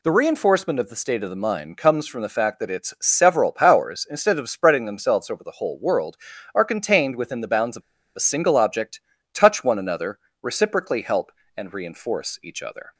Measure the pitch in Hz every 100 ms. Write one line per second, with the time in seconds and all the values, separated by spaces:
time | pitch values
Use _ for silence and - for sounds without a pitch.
0 | 165 180 302 311 202 190 - 139 101 113
1 | - 120 98 95 107 90 76 - 156 156
2 | - 123 104 - 107 - 101 92 - -
3 | - - 175 165 92 - 147 110 - -
4 | - 151 - 160 117 - 165 143 110 104
5 | 131 104 - 107 82 - 92 71 139 143
6 | 80 - - - - - - 214 - 196
7 | 139 123 120 120 110 110 117 117 _ _
8 | _ - - 143 170 139 107 110 110 -
9 | _ _ _ - 208 208 127 107 92 85
10 | 85 104 _ _ 120 - 208 202 - 120
11 | 98 101 - _ _ - 95 98 85 85
12 | - 92 - - 85 - 57 - -